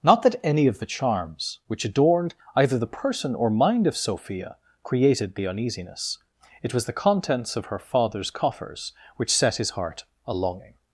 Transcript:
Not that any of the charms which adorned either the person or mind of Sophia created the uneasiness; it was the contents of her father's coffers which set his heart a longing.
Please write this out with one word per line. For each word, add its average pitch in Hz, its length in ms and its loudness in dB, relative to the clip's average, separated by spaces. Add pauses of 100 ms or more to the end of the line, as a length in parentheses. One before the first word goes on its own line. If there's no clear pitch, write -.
Not 220 200 8
that 247 200 4
any 151 240 4
of 113 120 2
the 110 60 -8
charms 90 800 -4
which - 180 -6
adorned 165 480 4 (220)
either 135 240 2
the 113 80 -2
person 151 480 -6
or 117 140 0
mind 180 360 2
of 156 120 0
Sophia - 600 -8 (260)
created 127 540 2
the 98 100 -4
uneasiness; 98 720 -8 (440)
it - 120 -4
was 120 120 0
the 120 60 -6
contents 156 640 -2
of 107 100 -6
her 101 120 -8
father's 110 520 -2
coffers - 640 -6 (240)
which - 160 2
set 123 220 2
his 110 160 -2
heart 85 320 -6 (220)
a 117 80 -4
longing. 92 400 -4 (200)